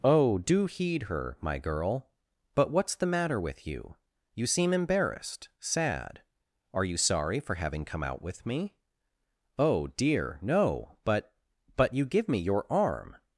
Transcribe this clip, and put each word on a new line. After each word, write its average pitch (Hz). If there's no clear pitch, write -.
"Oh, 135
do 185
heed 170
her, 65
my 73
girl. 80
But -
what's 185
the -
matter 175
with 80
you? 65
You 117
seem 175
embarrassed, 180
sad. 107
Are 95
you 87
sorry 85
for 104
having 76
come 78
out 65
with -
me?" 151
"Oh, 117
dear, 78
no; 113
but 104
but 127
you 135
give 202
me 123
your 98
arm!" 92